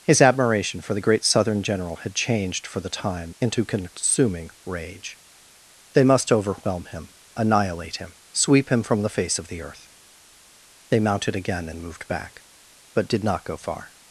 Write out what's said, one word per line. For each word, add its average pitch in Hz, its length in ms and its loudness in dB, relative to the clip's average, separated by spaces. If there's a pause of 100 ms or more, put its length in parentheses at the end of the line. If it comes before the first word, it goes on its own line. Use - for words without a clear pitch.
His - 180 6
admiration 120 600 4
for 101 140 -4
the 101 60 -4
great 110 220 4
Southern 107 380 2
general 92 360 -4
had - 180 -10
changed 101 500 -2
for - 140 -8
the 90 100 -8
time 87 500 -6
into 117 260 0
consuming 92 840 -2 (160)
rage. 90 540 -10 (720)
They 139 100 8
must 131 280 4
overwhelm 98 540 0
him, - 280 -14 (240)
annihilate 98 600 0
him, 85 180 -14 (160)
sweep 139 400 2
him 120 100 4
from 107 220 0
the 107 60 0
face 90 280 -2
of 87 100 -8
the 87 140 -10
earth. - 280 -14 (1000)
They 120 100 4
mounted 104 360 0
again 90 340 -6
and 82 120 -12
moved 82 260 -14
back, - 360 -8 (520)
but 107 120 0
did 104 160 0
not 98 220 -2
go 80 120 -8
far. - 360 -10 (160)